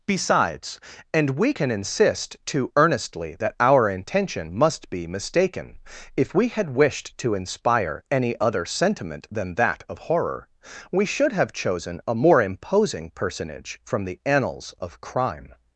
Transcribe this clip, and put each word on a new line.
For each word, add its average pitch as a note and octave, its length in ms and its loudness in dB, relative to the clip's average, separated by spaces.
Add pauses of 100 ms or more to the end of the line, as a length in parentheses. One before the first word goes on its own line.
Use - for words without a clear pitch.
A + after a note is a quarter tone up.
Besides, D#3 720 0 (340)
and D3+ 180 4
we G#3 220 2
can D3 200 0
insist G2+ 720 0
too C3 320 -2
earnestly A#2 640 2
that G#2+ 180 -2
our B2 300 6
intention F#2+ 640 -2
must D3 360 2
be F2 160 -4
mistaken, G2 720 -2 (360)
if C3+ 180 0
we A#3 160 4
had E3+ 260 -4
wished - 440 0
to A2 160 0
inspire F#2+ 760 -2
any B2+ 280 0
other G2+ 260 0
sentiment F2+ 680 -2
than F#2 240 -6
that A2+ 340 0
of F2+ 100 -10
horror, F#2 520 -4 (420)
we G3 140 2
should C#4 280 0
have D#3 180 0
chosen F2 560 -4
a A#2 60 -2
more C3+ 280 4
imposing G2 680 -2
personage - 760 -8
from G#2 200 -4
the F2+ 200 -8
annals A#2 540 -2
of - 220 -12
crime. G2 520 -6 (220)